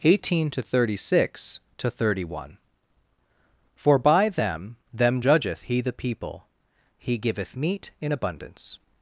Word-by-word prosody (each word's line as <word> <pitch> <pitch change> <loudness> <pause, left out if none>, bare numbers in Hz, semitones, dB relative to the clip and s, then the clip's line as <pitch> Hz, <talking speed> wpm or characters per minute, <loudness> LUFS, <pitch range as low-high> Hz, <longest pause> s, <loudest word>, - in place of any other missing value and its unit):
Eighteen 165 -2 +4
to 130 -2 -4
thirty 115 -4 +2
six - - 0 0.2
to - - -2
thirty 95 -6 -2
one - - -11 1.2
For 145 -2 +4
by 160 - +5
them 105 - -4
them 120 +1 +2
judgeth 145 +5 +2
he 125 0 -1
the 125 0 -3
people; 120 -2 -7 0.5
he 120 -1 -3
giveth 110 0 -4
meat 170 +9 -3
in 150 -1 -3
abundance. 95 - -4
125 Hz, 135 wpm, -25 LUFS, 110-150 Hz, 1.2 s, by